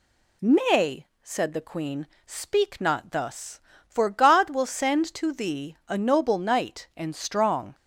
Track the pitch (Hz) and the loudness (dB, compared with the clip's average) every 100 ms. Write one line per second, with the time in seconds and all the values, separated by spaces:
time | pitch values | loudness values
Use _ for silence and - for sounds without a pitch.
0 | _ _ _ _ 202 330 508 285 160 131 | _ _ _ _ 4 4 6 2 2 -4
1 | _ _ - - 160 156 - 175 147 139 | _ _ -10 -4 -2 -4 -8 -8 -6 -6
2 | 156 _ _ - - 415 403 - 180 143 | -10 _ _ -14 -2 0 0 0 -2 -2
3 | - 160 120 - - - _ - _ - | -4 -6 -6 -10 -16 -18 _ -20 _ -2
4 | 214 202 269 339 403 262 254 - 269 294 | -2 4 6 6 4 -2 -4 -2 0 0
5 | 320 - 320 262 196 143 143 - - 196 | -2 -4 -6 -4 -4 -4 -8 -14 -6 -2
6 | 220 294 254 190 190 247 147 - - - | 2 2 2 -2 0 -2 -2 -12 -20 -10
7 | 160 151 - 208 214 147 107 - | -10 -8 -6 0 0 0 -6 -16